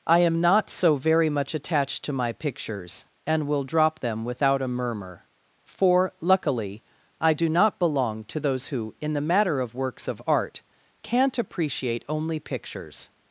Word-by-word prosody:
I 170 +1 +6
am 165 -1 +3
not 190 +5 +5
so 165 -4 +3
very 160 +3 +3
much 145 -1 -2
attached 150 -2 -1
to - - -3
my 125 -3 0
pictures, 105 - -7 0.2
and 155 -2 +1
will 145 -1 0
drop 155 +2 +2
them 115 -2 -3
without 135 +3 +2
a 130 - -1
murmur; 115 -8 -5 0.4
for, 185 0 +2
luckily, 135 - +1 0.4
I 160 0 +4
do 165 +2 +1
not 180 +7 +3
belong 130 - 0
to 155 - -5
those 135 -3 -1
who, 115 -6 -4
in 150 0 -3
the 145 - 0
matter 175 -1 +2
of 120 -2 -4
works 130 0 -4
of - - -5
art, - - 0 0.4
can't 250 +4 +2
appreciate 140 - -2
only 155 +1 -2
pictures. - - -8
150 Hz, 165 wpm, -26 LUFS, 125-165 Hz, 0.4 s, I